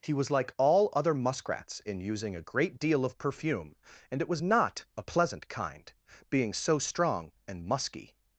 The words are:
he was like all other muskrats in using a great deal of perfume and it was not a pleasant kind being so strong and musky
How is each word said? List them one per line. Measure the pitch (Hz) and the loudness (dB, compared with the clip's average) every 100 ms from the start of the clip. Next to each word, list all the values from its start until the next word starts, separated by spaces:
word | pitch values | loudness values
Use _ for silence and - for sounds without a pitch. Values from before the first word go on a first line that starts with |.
he | - | -2
was | 143 139 | 0 2
like | 139 131 - | 0 0 2
all | 139 180 208 | 6 6 4
other | - 156 | 2 2
muskrats | 143 127 131 - 78 - - | 2 0 -2 -4 -4 -6 -10
in | 104 95 | -6 -6
using | 95 107 107 | -4 -4 -4
a | 87 | -8
great | 78 120 175 127 | -4 0 0 0
deal | 156 147 | 2 2
of | 127 - | 2 -2
perfume | 143 - 156 113 76 - - - _ | -6 -2 -2 -2 -6 -18 -20 -20 _
and | 135 | -6
it | 156 | -2
was | 165 | -2
not | 175 233 131 - - - | 2 2 2 -4 -14 -12
a | |
pleasant | - 170 170 82 - | -2 2 2 -2 -10
kind | - 85 71 - _ _ - _ | -6 -6 -8 -20 _ _ -20 _
being | 139 113 | 2 2
so | 92 - 156 | 0 0 0
strong | - - 170 95 82 _ - | 0 0 0 0 -6 _ -12
and | 92 85 | -10 -2
musky | 131 - - - _ _ | -2 -2 -10 -18 _ _